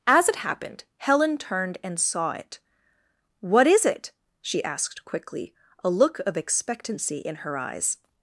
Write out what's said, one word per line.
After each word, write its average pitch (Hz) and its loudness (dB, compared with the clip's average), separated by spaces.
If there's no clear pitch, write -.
As 302 6
it 440 0
happened - -8
Helen 294 2
turned 185 -4
and 175 -6
saw 165 0
it. - -12
"What 220 6
is 392 6
it?" - -2
she - -4
asked - -8
quickly, - -8
a 185 0
look 233 4
of 175 -4
expectancy - -4
in 156 -8
her 147 -6
eyes. - -4